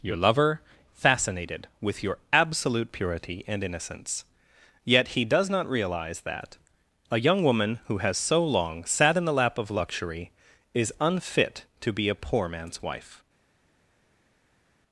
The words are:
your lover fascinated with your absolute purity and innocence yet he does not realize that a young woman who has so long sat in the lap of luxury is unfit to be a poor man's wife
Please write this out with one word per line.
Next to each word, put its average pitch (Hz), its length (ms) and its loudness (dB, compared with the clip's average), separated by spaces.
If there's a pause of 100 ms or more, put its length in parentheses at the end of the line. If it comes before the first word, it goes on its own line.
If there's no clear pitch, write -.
your 104 140 -2
lover 139 440 4 (320)
fascinated 92 720 0 (160)
with 101 220 -2
your 95 160 -2 (120)
absolute 147 600 2
purity 87 560 -4
and 101 160 -4
innocence 85 600 -8 (600)
yet 123 260 4
he 123 140 0
does 165 260 2
not 190 180 -2
realize 87 520 -4
that - 380 -10 (520)
a 117 100 2
young 175 240 2
woman 113 440 2
who 107 100 -2
has 92 180 0
so 165 280 0
long 85 400 0
sat 156 340 4
in 175 80 0
the 156 80 0
lap 123 240 0
of 104 140 -6
luxury 87 580 -6 (420)
is 117 280 0
unfit 160 680 0 (140)
to 117 120 -2
be 101 160 0
a 101 60 2
poor 98 340 -2
man's 82 320 -10
wife - 440 -10 (1700)